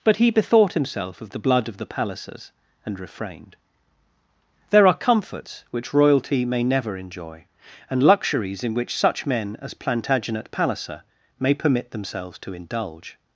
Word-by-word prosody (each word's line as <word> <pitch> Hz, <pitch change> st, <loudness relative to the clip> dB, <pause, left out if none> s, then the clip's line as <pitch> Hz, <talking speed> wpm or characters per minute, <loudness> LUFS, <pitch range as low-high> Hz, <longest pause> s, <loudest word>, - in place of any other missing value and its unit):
But 215 Hz, -2 st, +4 dB
he 235 Hz, +1 st, +5 dB
bethought 220 Hz, -2 st, +5 dB
himself 105 Hz, -, -4 dB
of 110 Hz, -, -11 dB
the 95 Hz, -, -8 dB
blood 125 Hz, 0 st, +2 dB
of 110 Hz, -4 st, -9 dB
the -, -, -7 dB
Pallisers, -, -, -7 dB, 0.3 s
and 100 Hz, -3 st, -6 dB
refrained. 95 Hz, -, -11 dB, 1.2 s
There 210 Hz, -2 st, +9 dB
are 180 Hz, -, +6 dB
comforts 230 Hz, -5 st, -1 dB
which 120 Hz, +2 st, -6 dB
royalty 145 Hz, -3 st, +4 dB
may 125 Hz, -1 st, -1 dB
never 125 Hz, -6 st, 0 dB
enjoy, 90 Hz, -3 st, -12 dB, 0.4 s
and 130 Hz, -1 st, 0 dB
luxuries 125 Hz, -, +3 dB
in 115 Hz, -2 st, -2 dB
which 120 Hz, +1 st, -3 dB
such -, -, +1 dB
men 110 Hz, -6 st, -2 dB
as -, -, -9 dB
Plantagenet 115 Hz, -2 st, -2 dB
Palliser -, -, -3 dB, 0.4 s
may 135 Hz, +2 st, +3 dB
permit 130 Hz, -4 st, 0 dB
themselves 95 Hz, -4 st, -8 dB
to 95 Hz, -, -10 dB
indulge. 90 Hz, -1 st, -8 dB
120 Hz, 155 wpm, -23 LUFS, 100-140 Hz, 1.2 s, There